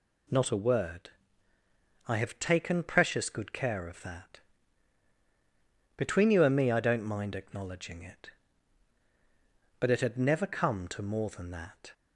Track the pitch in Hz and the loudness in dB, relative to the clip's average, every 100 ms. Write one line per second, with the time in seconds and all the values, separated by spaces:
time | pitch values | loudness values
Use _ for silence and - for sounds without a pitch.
0 | _ _ _ 131 123 104 110 120 85 85 | _ _ _ 0 2 0 2 2 0 -10
1 | - _ _ _ _ _ _ _ _ _ | -18 _ _ _ _ _ _ _ _ _
2 | - 110 117 - - 170 - 175 156 - | -4 -2 -2 -6 0 0 2 -4 2 4
3 | 165 - - - 107 - 127 101 87 - | 4 0 -4 -6 -8 -4 -2 -2 -6 -12
4 | 95 87 - - _ _ _ _ _ _ | -14 -14 -18 -20 _ _ _ _ _ _
5 | _ _ _ _ _ _ _ _ _ - | _ _ _ _ _ _ _ _ _ -6
6 | 135 190 220 202 143 139 131 117 117 117 | 0 4 6 6 6 6 4 2 2 0
7 | 107 104 104 95 - 104 95 90 - 85 | -2 -4 -4 -8 -10 -10 -10 -10 -12 -14
8 | 87 - - _ _ _ _ _ _ _ | -16 -18 -20 _ _ _ _ _ _ _
9 | _ _ _ _ _ _ _ _ 127 123 | _ _ _ _ _ _ _ _ 2 2
10 | 123 120 131 156 202 - 165 101 90 - | 0 0 2 2 -2 -2 -2 -2 -6 -6
11 | 101 107 107 - 90 87 87 - - - | -4 -2 -4 -6 -10 -10 -12 -16 -20 -20
12 | _ | _